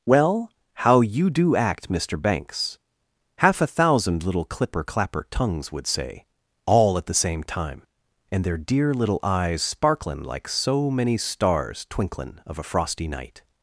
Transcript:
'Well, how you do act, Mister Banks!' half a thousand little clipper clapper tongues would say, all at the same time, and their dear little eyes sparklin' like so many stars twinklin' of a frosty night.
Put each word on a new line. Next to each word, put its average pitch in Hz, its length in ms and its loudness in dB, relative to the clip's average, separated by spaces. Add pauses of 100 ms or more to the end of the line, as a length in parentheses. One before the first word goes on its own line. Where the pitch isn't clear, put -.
'Well, 165 460 4 (240)
how 123 280 6
you 120 280 2
do 160 260 4
act, 98 320 -2
Mister 87 300 -2
Banks!' - 640 -4 (580)
half 185 240 4
a 160 60 2
thousand 113 560 2
little 90 220 -2
clipper - 380 -4
clapper - 480 -4
tongues 85 440 -2
would 71 140 -8
say, 64 360 -6 (420)
all 101 320 4
at 85 100 -4
the 90 60 -6
same 82 300 -2
time, 73 400 -8 (480)
and 95 140 0
their 87 120 0
dear 139 360 0
little 110 300 0
eyes 90 380 0
sparklin' 90 600 -2
like - 240 -10
so 139 420 -2
many 120 280 0
stars 80 720 -2
twinklin' 80 580 -6
of 78 100 -10
a 78 60 -8
frosty 82 460 -4
night. 65 320 -10 (220)